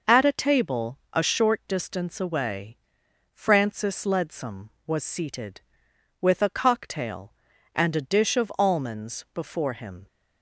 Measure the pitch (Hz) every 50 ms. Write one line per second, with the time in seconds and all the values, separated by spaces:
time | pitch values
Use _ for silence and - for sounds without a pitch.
0 | _ - 233 254 269 285 277 - - 285 294 262 202 147 131 120 113 113 127 _
1 | _ _ - - 165 - - - 226 214 220 - _ - 196 185 - - - 185
2 | 175 175 - - 190 175 165 147 131 113 101 98 98 110 117 _ _ _ _ _
3 | _ _ _ _ _ _ _ _ - - 208 202 202 208 - - - 202 190 -
4 | - 202 190 185 175 156 - - - 117 101 95 101 110 _ _ _ - 160 156
5 | - - - - 170 139 - - 113 101 90 - _ _ _ _ _ _ _ _
6 | _ _ _ _ - 180 185 - 208 196 _ - - 254 240 - - _ - 151
7 | 123 113 95 90 98 107 _ _ _ _ _ _ _ _ _ - 165 165 151 160
8 | 135 _ 190 208 220 - - 254 233 196 - - 202 196 180 156 135 120 110 107
9 | 107 113 - - - _ _ - 156 - - 170 151 135 120 - 120 101 92 90
10 | 98 _ _ _ _ _ _ _